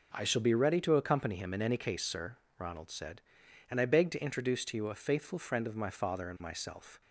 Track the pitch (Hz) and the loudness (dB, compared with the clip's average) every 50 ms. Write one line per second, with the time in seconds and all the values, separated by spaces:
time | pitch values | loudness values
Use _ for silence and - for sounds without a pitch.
0 | _ _ - - - - - 123 110 117 113 117 135 151 170 175 - 165 156 143 | _ _ -8 -4 -2 0 2 4 6 6 6 6 6 4 4 2 4 6 4 4
1 | 135 - 147 143 - 117 98 90 101 90 95 101 110 113 123 117 - 120 92 85 | 6 4 2 2 2 -2 -4 -4 -4 -4 -2 0 0 0 0 0 0 -4 -4 -2
2 | - - - 87 82 101 120 _ _ _ _ _ 90 87 85 80 80 - - - | -4 -6 -4 -6 -6 -8 -10 _ _ _ _ _ -8 -8 -8 -10 -12 -12 -10 -10
3 | 78 78 87 - _ _ _ - - - - - - _ 127 127 123 123 143 160 | -10 -10 -12 -14 _ _ _ -20 -20 -20 -20 -20 -12 _ 0 0 2 6 6 6
4 | 180 170 - 147 147 143 - 131 123 127 127 120 - - - 110 107 107 104 - | 6 4 0 -4 -4 -4 -4 0 0 0 0 0 -2 -4 -2 -2 -2 -2 -4 -4
5 | - - 143 151 - - 190 170 - - 131 117 113 113 107 110 107 95 - - | 0 0 0 0 0 -6 -8 -8 -4 -2 -2 0 0 -2 -2 -2 -4 -4 -2 -2
6 | - 92 92 92 90 90 90 90 87 85 85 - - 87 82 87 - - - - | -2 -2 -2 -4 -6 -8 -8 -8 -10 -8 -8 -8 -8 -10 -10 -12 -16 -18 -20 -20
7 | _ _ | _ _